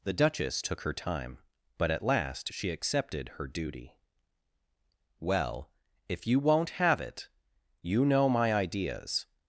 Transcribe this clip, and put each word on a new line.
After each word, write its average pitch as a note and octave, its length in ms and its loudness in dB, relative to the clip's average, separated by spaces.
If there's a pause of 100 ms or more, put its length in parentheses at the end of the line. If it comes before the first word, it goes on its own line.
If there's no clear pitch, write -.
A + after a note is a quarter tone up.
The G2 100 -2
Duchess F2+ 480 2
took - 200 -6
her - 120 -2
time, B1+ 460 -6 (380)
but E2 140 2
at D#2 120 -2
last G2 500 -2
she - 180 -4
accepted D#2+ 680 -4
her D2 100 -6
duty. C2+ 520 -8 (1200)
"Well, D2+ 520 -2 (380)
if - 180 -4
you B2 140 4
won't D#3 300 4
have E3+ 300 2
it. - 280 -10 (540)
You G#2+ 220 2
know C#3 240 6
my A#2 240 4
ideas. F#2 720 -2 (240)